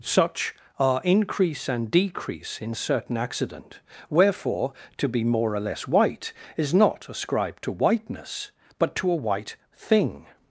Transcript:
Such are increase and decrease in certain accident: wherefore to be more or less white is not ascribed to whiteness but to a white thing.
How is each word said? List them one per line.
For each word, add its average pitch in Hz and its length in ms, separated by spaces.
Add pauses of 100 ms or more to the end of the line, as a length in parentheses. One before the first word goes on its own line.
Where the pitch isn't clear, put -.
Such - 540 (240)
are 131 240
increase 185 640
and 117 220
decrease 170 680
in 113 140
certain 120 440
accident: 113 640 (280)
wherefore 143 640 (240)
to 147 100
be 117 160
more 113 300
or 104 60
less 101 280
white 180 460 (240)
is 143 160
not 190 340
ascribed 104 560
to 123 80
whiteness 104 800 (280)
but - 160
to 185 160
a 175 40
white 107 420 (140)
thing. 117 540 (240)